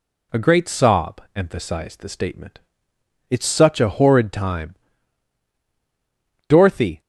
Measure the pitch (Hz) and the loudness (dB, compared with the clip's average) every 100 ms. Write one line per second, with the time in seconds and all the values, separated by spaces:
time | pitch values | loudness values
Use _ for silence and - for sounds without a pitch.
0 | _ _ _ 117 131 170 170 - 123 95 | _ _ _ -2 2 0 -2 0 2 2
1 | 80 - _ 101 85 90 - 82 90 - | -2 -16 _ -10 -10 -10 -8 -10 -10 -16
2 | 104 - 92 - - - _ _ _ _ | -18 -8 -8 -8 -20 -20 _ _ _ _
3 | _ _ _ 127 - - 156 - 113 - | _ _ _ -6 -4 2 2 4 -4 2
4 | 139 131 107 107 95 87 80 - _ _ | 2 2 0 -6 -6 -8 -10 -18 _ _
5 | _ _ _ _ _ _ _ _ _ _ | _ _ _ _ _ _ _ _ _ _
6 | _ _ _ _ _ 156 196 - 104 78 | _ _ _ _ _ 4 4 2 -6 -4